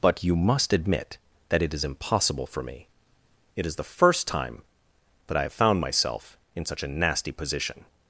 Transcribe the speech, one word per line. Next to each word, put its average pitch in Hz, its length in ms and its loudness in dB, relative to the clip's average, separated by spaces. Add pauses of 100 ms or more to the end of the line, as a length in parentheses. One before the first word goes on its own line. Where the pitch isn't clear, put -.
"But 90 220 4
you 87 120 4
must 104 380 2
admit 87 440 0 (320)
that 82 120 2
it 80 120 0
is 73 120 -2
impossible 69 600 -2
for - 160 -6
me. 62 260 -12 (680)
It 87 100 -2
is 78 100 -4
the 73 80 -6
first - 420 2
time 62 360 -6 (680)
that - 80 -4
I 71 80 2
have 71 100 -4
found 107 300 4
myself 67 580 -4 (160)
in 85 120 -6
such - 160 -6
a 71 60 -6
nasty 73 440 -2
position." - 540 -6 (240)